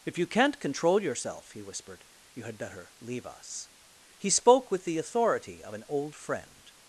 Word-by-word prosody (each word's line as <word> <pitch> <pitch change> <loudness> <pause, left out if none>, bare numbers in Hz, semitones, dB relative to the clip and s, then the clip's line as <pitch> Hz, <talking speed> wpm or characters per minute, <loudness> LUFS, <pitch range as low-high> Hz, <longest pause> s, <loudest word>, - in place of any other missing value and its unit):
"If 160 - -8
you 175 - +1
can't 265 +10 +3
control 170 +8 +2
yourself," 120 - -6
he 110 - -15
whispered, 95 -2 -12 0.3
"you - - -13
had - - -12
better - - -13
leave 120 +1 -9
us." - - -11 0.5
He 200 - -3
spoke 245 +7 +7
with 190 -1 -2
the 165 -2 -3
authority 210 - -1
of 105 - -13
an 105 +1 -11
old 145 0 -4
friend. - - -9
165 Hz, 185 wpm, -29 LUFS, -, 0.5 s, spoke